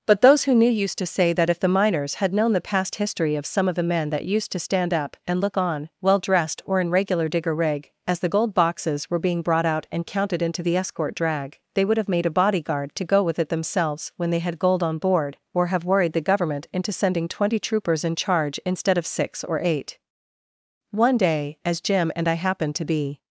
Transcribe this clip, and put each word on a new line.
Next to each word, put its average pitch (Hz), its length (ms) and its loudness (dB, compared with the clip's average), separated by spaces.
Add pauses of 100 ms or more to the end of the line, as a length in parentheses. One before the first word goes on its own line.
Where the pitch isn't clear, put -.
But 202 140 6
those 285 220 8
who 269 120 2
knew 226 140 6
used 208 280 -2
to 185 80 -2
say 175 280 2
that 170 160 2
if 170 100 0
the 185 80 2
miners 185 480 0
had 180 180 -2
known 220 200 2
the 185 80 2
past 190 340 -4
history 165 400 -2
of 147 100 -4
some 190 240 0
of 175 60 -4
the 175 80 0
men 170 260 0
that 147 160 -4
used 208 280 -2
to 180 60 -4
stand 185 340 -2
up 147 220 -2 (120)
and 180 120 0
look 202 180 -2
on, 165 320 -2 (120)
well 190 160 4
dressed 180 480 0
or 185 160 0
in 175 80 0
regular 175 400 2
digger 165 240 0
rig, 151 380 -2 (160)
as 180 120 0
the 175 100 -2
gold 202 260 0
boxes 165 560 0
were 175 100 0
being 175 220 0
brought 165 240 0
out 156 260 -2
and 170 160 -4
counted 196 340 -2
into 170 220 -4
the 170 140 0
escort 165 380 -4
drag, 151 440 -4 (140)
they 190 100 2
would 214 140 2
have 208 120 -2
made 175 160 0
a 165 60 2
bodyguard 165 640 0
to 185 100 -4
go 196 160 4
with 170 160 0
it 165 120 -2
themselves 160 680 -2
when 170 140 -2
they 170 100 0
had 170 180 -4
gold 185 240 2
on 160 180 -2
board, 160 360 0 (180)
or 175 140 0
have 170 160 -2
worried 180 300 2
the 156 160 -2
Government 160 420 0
into 185 220 -4
sending 175 340 0
twenty 208 320 0
troopers 180 460 -2
in 165 100 0
charge 156 500 -2
instead 185 320 0
of 170 80 -2
six - 380 -4
or 160 160 -2
eight. 160 400 -2 (920)
One 233 260 2
day, 156 480 0
as 175 160 -2
Jim 180 340 0
and 165 100 -2
I 165 100 0
happened 165 400 -2
to 160 100 -4
be 147 340 -2 (180)